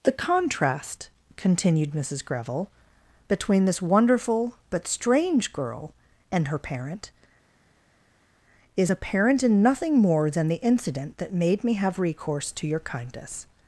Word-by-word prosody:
The 265 0 +1
contrast," 350 -3 -1 0.3
continued 170 -6 +2
Missus 140 -2 -5
Greville," 125 - -6 0.6
between 195 -1 +2
this 185 0 0
wonderful, 235 +4 +3
but 180 -1 -4
strange 270 - +1
girl, 140 +2 -8 0.4
and 175 -5 0
her 150 +1 -3
parent, 145 - -9 1.6
is 190 -1 +2
apparent 215 +7 +2
in 215 -5 +5
nothing 270 +5 +4
more 160 -7 +4
than 160 +1 0
the 165 +1 -2
incident 165 - -1
that 180 +1 -8
made 175 +3 +1
me 235 -1 +1
have 190 -2 -2
recourse 155 -4 -3
to 155 - -6
your 155 +1 -2
kindness. 125 -5 -10
185 Hz, 130 wpm, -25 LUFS, 155-230 Hz, 1.6 s, in